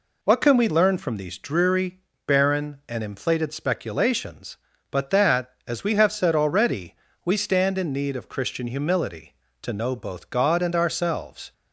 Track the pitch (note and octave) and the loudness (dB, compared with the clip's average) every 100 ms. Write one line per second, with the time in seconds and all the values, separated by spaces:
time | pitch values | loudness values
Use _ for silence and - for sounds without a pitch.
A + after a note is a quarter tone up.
0 | _ _ - A#3+ D4 B3 A3+ D#3+ F#3+ F#3 | _ _ 2 4 6 6 4 4 4 2
1 | C#3 G#2+ F#2 - - D#3 F3+ F#3 F#3 F3+ | -2 -4 -6 -10 -4 0 2 0 -2 -8
2 | _ _ - C#3 C#3+ D3 D3 C#3 - A#2 | _ _ 0 4 4 2 -4 -10 -8 -6
3 | G#2+ G#2 - E3 D#3 - C#3 A#2 A2+ G#2+ | -6 -4 0 0 -2 -4 -4 -4 -4 0
4 | A3+ B3 F2+ D2+ - - _ _ _ C#3 | 0 0 -6 -14 -20 -20 _ _ _ -4
5 | C#3 G3 F#3+ B2+ B2 _ - A#2+ G3+ G#3+ | 0 2 4 2 -2 _ -8 -4 0 2
6 | G#3+ - F3 D#3 D3+ F3 A#3 A2+ E2+ _ | 2 2 0 2 2 0 0 -2 -8 _
7 | _ _ - G#3 - F#3 F#3+ F#3+ E3+ C3+ | _ _ -2 -2 0 0 0 -2 -2 -2
8 | C#3+ C3 - - B2+ - A#2+ C3 D3 F3+ | -2 -4 -6 -4 -4 -4 -4 -2 0 0
9 | A2+ E2 D2+ _ _ _ - G#2 A#2+ B2 | -2 -6 -18 _ _ _ -8 -4 -2 -4
10 | G#2 F#2 - B2+ C#3 E3+ F3 E3+ E3+ - | -6 -8 -4 0 2 0 0 0 -2 -2
11 | F3 B2 D2 - - _ _ | -2 -4 -8 -16 -20 _ _